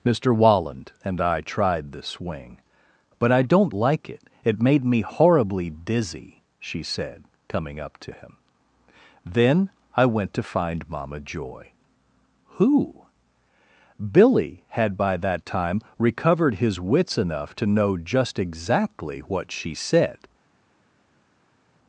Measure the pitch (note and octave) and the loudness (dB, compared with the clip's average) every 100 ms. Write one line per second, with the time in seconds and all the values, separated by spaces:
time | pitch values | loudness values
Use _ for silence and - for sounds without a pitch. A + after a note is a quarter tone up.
0 | A#2+ A2 C3 A2 A2 G2+ D#2 C2 - _ | 2 2 2 6 6 6 0 -12 -18 _
1 | G2 F2 F2 D#2+ D#2 - G2 E2 D2 C#2+ | -6 -2 0 0 -4 -2 0 0 -4 -12
2 | - - F2 D2 B1 - _ _ _ _ | -14 -10 -10 -10 -14 -20 _ _ _ _
3 | _ _ A#2 B2+ B2+ F3+ G3 G2 B2 D#3 | _ _ 2 2 4 4 4 0 0 0
4 | - - _ _ A#2 G#2+ B2 D3 B2+ A#2+ | -6 -18 _ _ -2 2 4 4 4 0
5 | G2+ - E3 E3 G2+ G2 E2+ D#2 E2+ A#2 | -2 2 4 6 2 -2 -4 -8 -4 -4
6 | G#2+ C2+ - _ _ _ - - D#2 - | -4 -10 -16 _ _ _ -10 -10 -8 -8
7 | C#2+ - _ _ _ G2 D2+ D2 C#2+ _ | -8 -12 _ _ _ -6 -6 -10 -12 _
8 | - - - _ _ _ _ _ _ _ | -18 -18 -20 _ _ _ _ _ _ _
9 | - _ F2+ G2+ A#2+ E3 F#3+ _ _ - | -20 _ -4 2 4 4 2 _ _ 2
10 | B2+ A2 F#2 - - G2 E2+ E2 D#2+ D2 | 2 2 -2 -4 -4 -4 -2 -4 -6 -10
11 | C2+ D2 D2 E2 C2 A#1 - _ _ _ | -8 -12 -10 -10 -10 -14 -20 _ _ _
12 | _ _ _ _ _ - A3 D4 - - | _ _ _ _ _ 2 4 4 2 -8
13 | _ _ _ _ _ _ _ _ _ - | _ _ _ _ _ _ _ _ _ -12
14 | G#2 D#3 A#3+ F#3+ C#2+ E2 _ - A2 F#2 | 2 6 6 4 0 -8 _ -2 -2 0
15 | G2 F#2 G2 F2 - G2 E2+ G2 _ - | -2 0 -2 -4 -4 -4 -2 -4 _ -2
16 | A#2 - E3 E3+ D#3 F#2+ A#2 F2+ F2+ D3 | 0 2 0 2 0 0 -2 -2 0 0
17 | F3+ - F2+ D2+ D2 - G#2+ G#2+ G#2 F#2 | 0 -2 -2 -4 -8 -4 0 2 2 0
18 | E2 B2+ B2+ - F2+ D#2+ E2 D3 G#3+ - | -2 -2 -2 -4 -6 -8 -2 0 0 -6
19 | D#2 C#2 - F#2 - - E2+ D2+ - E3 | -10 -10 -6 -6 -6 -10 -10 -10 0 0
20 | G#2+ - - _ _ _ _ _ _ _ | 0 -4 -20 _ _ _ _ _ _ _
21 | _ _ _ _ _ _ _ _ | _ _ _ _ _ _ _ _